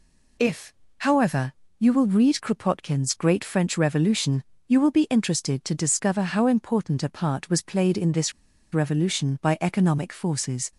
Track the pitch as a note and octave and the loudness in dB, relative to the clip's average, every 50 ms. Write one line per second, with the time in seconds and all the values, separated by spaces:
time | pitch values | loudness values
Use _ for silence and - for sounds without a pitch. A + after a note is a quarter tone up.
0 | _ _ _ _ _ _ _ _ A#3 A#3 E3 - - - _ _ - - _ _ | _ _ _ _ _ _ _ _ 0 0 0 -4 -14 -20 _ _ -20 -20 _ _
1 | - C4+ C#4+ C#4 B3 E3+ - C3+ C3 C3 _ _ - - _ _ A3 A#3+ B3 C#4 | -2 0 2 2 2 2 0 -2 -2 -4 _ _ -20 -20 _ _ 2 2 4 4
2 | C4 G3+ F#3+ G#3 A#3+ C#4 D4 - - - G#3+ _ - F#3+ - - - - D3 C#3 | 2 4 4 4 4 4 2 0 -4 -4 -6 _ 0 -2 -2 -2 -4 -4 -2 -2
3 | C3+ C3 - _ - E3 F3 G3+ - - - F#3+ F3 F3 - E3+ D#3+ D3 D3 D3+ | 0 -2 -4 _ 2 2 2 0 -2 -2 -2 0 0 0 0 0 0 0 2 2
4 | D#3 G3+ A3 - - C#3+ C3+ C3+ - - - - _ _ B3 C4 C#4 D4+ - D#4 | 2 2 0 0 0 0 -2 -2 -4 -8 -20 -20 _ _ 2 4 4 4 2 2
5 | D4+ - B3+ A3+ - - E3 - - - C#3 C3+ _ - E3 D3+ E3 D3+ - - | 2 2 0 0 0 0 -4 -2 -2 -4 -4 -4 _ -6 -4 -2 -2 -2 -2 0
6 | - G3+ F#3 G#3 F#3+ F3 F3 G#3 A#3 B3+ B3 A3 - - A#3 G#3+ - - D3+ C3 | -2 -2 0 0 -2 -2 0 0 2 2 2 0 0 0 -2 -2 0 -2 -2 -2
7 | - C#3+ - - F3+ D#3 C3+ C#3 - - F3+ D#3+ - - - G3 F#3 F#3 F3+ G3+ | -2 -6 -4 -4 -2 -2 -2 -4 -4 -4 -4 -4 -4 -4 -2 0 0 2 0 0
8 | F3+ E3 D#3 D#3+ D#3 - - _ _ _ _ _ _ _ - D#3 D3+ C#3+ D3+ D3+ | 0 0 0 0 -4 -4 -8 _ _ _ _ _ _ _ -2 -2 0 0 0 0
9 | E3 F#3 - - D3 C#3 C3+ C3+ - D#3 D#3+ - E3+ F3 - G3+ F#3 F3 D3+ D3 | 0 0 -2 -2 -2 -2 -4 -2 -2 -2 -2 0 -2 -2 0 2 2 2 2 0
10 | D#3+ - - - - F3 D3+ C3+ - - B2+ B2+ - - _ | -4 -8 -10 -8 -4 -4 -4 -4 -4 -6 -6 -6 -8 -10 _